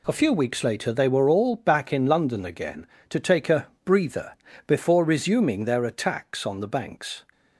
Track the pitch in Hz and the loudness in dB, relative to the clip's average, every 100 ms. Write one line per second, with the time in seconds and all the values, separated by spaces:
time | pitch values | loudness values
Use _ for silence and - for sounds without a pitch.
0 | - - 311 202 123 - 127 104 - 117 | -4 0 2 2 -2 -2 -2 -2 -4 0
1 | 135 131 135 175 247 226 - 151 139 139 | 2 4 4 4 2 0 2 2 0 -2
2 | 131 160 147 110 90 85 80 78 - _ | 2 2 0 -4 -8 -8 -10 -10 -18 _
3 | _ 160 - 175 - 156 - _ - 196 | _ -4 2 0 2 0 0 _ 0 0
4 | 160 - - - - - - 143 - 175 | 0 -6 -10 -18 -20 -20 -2 0 4 2
5 | 160 156 170 240 175 98 110 123 120 - | 4 0 0 2 2 0 -2 0 -2 -4
6 | 190 - - - 110 98 104 135 101 - | -4 -4 -12 -8 -8 -6 -6 -6 -8 -12
7 | - - _ _ _ | -14 -14 _ _ _